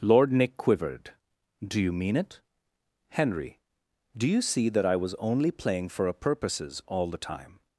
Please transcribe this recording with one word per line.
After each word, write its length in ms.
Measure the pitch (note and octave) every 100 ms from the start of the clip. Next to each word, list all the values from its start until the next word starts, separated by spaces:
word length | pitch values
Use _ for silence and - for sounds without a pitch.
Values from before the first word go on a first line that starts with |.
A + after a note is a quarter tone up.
Lord 280 | G#2 A#2 C#3
Nick 260 | C3 B2+ -
quivered. 540 | - F#2+ D#2 B1 - _ _ _ _ _
"Do 160 | G2+ G#2+
you 140 | F#2
mean 240 | F2 F#2 B2+
it?" 240 | F#3+ - _ _ _ _ _ _ _
"Henry, 500 | - C#3+ E2+ C2 - _ _ _ _ _ A2+
do 100 | B2+
you 140 | A3
see 300 | A#3+ - A2+
that 160 | G#2+ F#2+
I 100 | F#2
was 180 | F2+ G2
only 360 | A2 B2 D#3+
playing 380 | - A#2+ F#2 F#2
for 180 | - F#2
a 60 |
purposes 680 | - C#3+ D3 G2 - D2 C2+ -
all 220 | F#2+ F2
the 80 | E2+
time? 420 | - E2 - - _